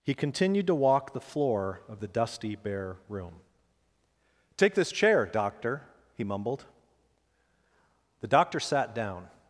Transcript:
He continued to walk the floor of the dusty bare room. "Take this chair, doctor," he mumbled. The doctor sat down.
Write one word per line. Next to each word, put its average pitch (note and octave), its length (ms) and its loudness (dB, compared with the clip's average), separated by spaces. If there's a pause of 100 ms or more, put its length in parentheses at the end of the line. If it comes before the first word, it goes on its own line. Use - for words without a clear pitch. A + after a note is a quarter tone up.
He C#3 100 -2
continued F#3 540 0
to F#3 80 4
walk C3+ 380 4
the B2+ 80 -8
floor G#2 680 -2
of G#2 140 -12
the G#2+ 80 -6
dusty A2 480 -2
bare G2 420 -6 (120)
room. F2 320 -10 (1160)
"Take G3 180 4
this - 180 0
chair, G3+ 340 4
doctor," A2 640 -4 (260)
he A#2+ 100 -6
mumbled. G2+ 440 -6 (1500)
The A2 80 -10
doctor D3+ 320 4
sat A#2+ 340 -2
down. F#2+ 360 -6 (200)